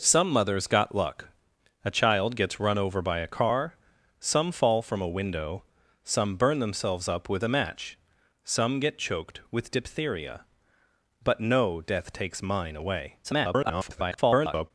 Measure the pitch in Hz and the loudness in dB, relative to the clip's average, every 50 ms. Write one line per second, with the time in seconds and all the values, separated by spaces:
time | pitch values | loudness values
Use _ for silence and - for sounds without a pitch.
0 | - - - 160 185 190 147 117 101 101 98 98 - - 107 104 107 - - 101 | 6 6 6 6 4 4 4 2 2 2 0 -2 2 4 4 4 4 4 0 0
1 | 90 71 - - - - _ _ _ _ _ _ _ _ _ _ _ 101 - - | 0 0 -4 -10 -20 -20 _ _ _ _ _ _ _ _ _ _ _ -2 0 4
2 | - 113 107 98 95 117 123 113 98 92 - - 104 104 104 101 98 95 90 98 | 4 4 4 4 2 0 0 0 -2 -2 0 0 0 2 2 2 0 0 -2 -2
3 | 87 92 85 85 85 - - - 123 113 120 131 147 170 - _ _ _ _ _ | -2 0 -2 -2 -4 -6 -2 0 2 2 2 0 -2 -6 -10 _ _ _ _ _
4 | _ _ _ _ - - - 151 160 180 170 - 139 117 113 113 113 - 113 98 | _ _ _ _ -6 0 0 2 0 0 0 2 4 4 4 2 0 -2 -4 -2
5 | 92 85 87 95 98 98 87 80 78 76 87 95 - _ _ _ _ _ _ _ | -2 -2 -2 -2 -2 -2 -4 -4 -4 -6 -8 -10 -12 _ _ _ _ _ _ _
6 | _ - - 123 104 101 95 90 123 135 156 147 117 107 98 - - 104 92 87 | _ -2 0 0 0 0 2 2 2 2 2 0 -2 -4 -4 -4 -4 -4 -4 -2
7 | 92 - 87 87 _ - 101 92 107 113 127 143 113 80 - - - - - _ | -2 -4 -4 -4 _ -4 -2 -2 0 0 0 0 -2 -2 -6 -12 -14 -14 -16 _
8 | _ _ _ _ _ _ _ _ _ - - - 113 120 135 135 135 151 - - | _ _ _ _ _ _ _ _ _ -4 -2 0 0 0 0 -2 -2 -4 -4 -4
9 | - - 101 82 80 - - - - _ - 117 - - - 131 - - - - | -6 -4 -4 -4 -6 -10 -16 -20 -16 _ -6 -6 -6 -2 -4 -4 -4 -4 -8 -6
10 | 156 147 117 85 73 67 117 - - _ _ _ _ _ _ _ _ _ _ _ | -4 -4 -4 -6 -8 -10 -12 -14 -18 _ _ _ _ _ _ _ _ _ _ _
11 | _ _ _ _ - 127 117 - 113 113 123 131 120 95 85 82 78 - 101 90 | _ _ _ _ 0 0 0 2 2 2 4 4 4 2 0 -4 -2 -2 -2 -2
12 | - - - - 104 87 - - - 95 101 98 87 80 78 76 80 95 95 82 | -2 -6 -6 -6 -6 -6 -6 -6 -4 -2 -2 -2 -2 -4 -8 -6 -4 -4 -2 -4
13 | 67 65 - _ _ - - 151 127 90 92 131 143 - 82 90 95 - - - | -4 -10 -14 _ _ -2 0 0 0 2 2 2 2 0 -2 -2 -6 -6 -6 -4
14 | 95 87 87 - - 120 117 135 156 - 78 80 80 - | -4 -4 0 2 4 4 4 4 2 2 -2 -2 -2 -2